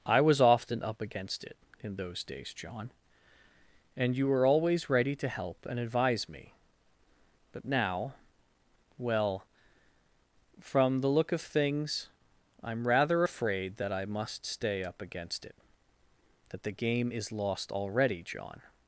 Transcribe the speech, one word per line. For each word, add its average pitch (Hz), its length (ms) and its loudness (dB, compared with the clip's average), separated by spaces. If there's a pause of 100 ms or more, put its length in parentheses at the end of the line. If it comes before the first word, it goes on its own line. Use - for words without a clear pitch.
I 120 160 6
was 147 200 6
often 120 420 6
'up 113 180 -6
against 101 420 -8
it,' - 140 -14 (240)
in 104 140 -8
those 92 280 -8
days, - 300 -10
John, 110 380 -10 (1040)
and 123 200 0
you 139 120 2
were 131 180 4
always 165 440 4
ready 135 280 4
to 139 100 -4
help, 92 380 -6
and 120 140 -4
advise 120 500 2
me; - 240 -18 (960)
but - 140 -14
now, 113 500 -2 (840)
well, 107 480 0 (1160)
from 131 400 2
the 139 80 0
look 151 220 2
of 165 100 -2
things, 147 680 -2 (540)
I'm 117 240 -4
rather 151 360 4
afraid 101 560 -2
that 101 160 -4
I 95 120 -4
must 104 400 -6
stay 101 380 -4
'up 87 180 -8
against 87 440 -10
it' - 120 -18 (960)
that - 120 -12
the 107 80 -4
game 120 420 0
is 113 180 -8
lost 101 400 -4
already, 101 520 0
John. - 400 -12 (240)